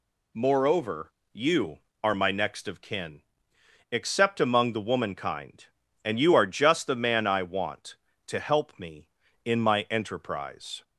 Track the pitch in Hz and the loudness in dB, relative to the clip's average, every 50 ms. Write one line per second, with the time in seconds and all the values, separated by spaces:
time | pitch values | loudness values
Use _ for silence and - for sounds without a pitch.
0 | _ _ _ _ _ _ _ 110 120 135 139 135 131 143 165 180 135 107 82 78 | _ _ _ _ _ _ _ -2 2 2 4 4 4 4 2 2 0 -4 -8 -8
1 | 80 - _ _ _ _ _ 101 120 151 180 151 104 80 71 - _ _ _ _ | -10 -16 _ _ _ _ _ -4 -2 0 2 2 0 -2 -6 -14 _ _ _ _
2 | - 107 104 98 98 95 98 98 104 101 - - - 104 90 - - - 110 98 | 0 0 2 2 2 0 2 0 -2 -2 -4 -8 -10 -10 -12 -12 -12 -10 -8 -8
3 | 87 78 76 69 _ _ _ _ _ _ _ _ _ _ _ _ _ _ 120 117 | -8 -10 -14 -18 _ _ _ _ _ _ _ _ _ _ _ _ _ _ -8 -6
4 | - - - - 196 196 - - 151 123 123 120 120 120 107 110 101 107 131 127 | -4 -4 2 2 2 2 2 0 0 4 4 4 4 2 -2 -4 0 0 0 0
5 | 120 101 92 - - 95 80 73 71 60 - - - _ _ _ _ _ _ _ | 0 -2 -4 -6 -6 -6 -6 -6 -10 -14 -20 -20 -20 _ _ _ _ _ _ _
6 | _ 110 110 117 143 175 165 127 104 95 - - 139 151 165 - - - 135 120 | _ -4 -2 2 4 6 6 6 4 2 0 2 4 4 4 2 -2 -4 -2 0
7 | 120 120 117 113 107 101 95 95 92 87 85 95 90 78 67 _ _ - - _ | 0 0 2 2 2 2 0 0 -2 -4 -4 -4 -4 -4 -6 _ _ -20 -20 _
8 | _ _ _ _ _ - - 98 - - 147 151 - - _ - 90 82 78 76 | _ _ _ _ _ -8 -8 -8 -2 0 0 0 0 -4 _ -16 -16 -14 -16 -18
9 | - _ _ _ _ _ _ _ _ 120 117 117 113 110 104 104 107 _ 110 113 | -20 _ _ _ _ _ _ _ _ -2 0 2 2 2 2 2 0 _ -4 -4
10 | 104 - 98 85 - - 85 73 71 67 - - - - - - _ _ _ | -4 -4 -10 -12 -8 -8 -8 -8 -8 -10 -12 -16 -16 -14 -14 -16 _ _ _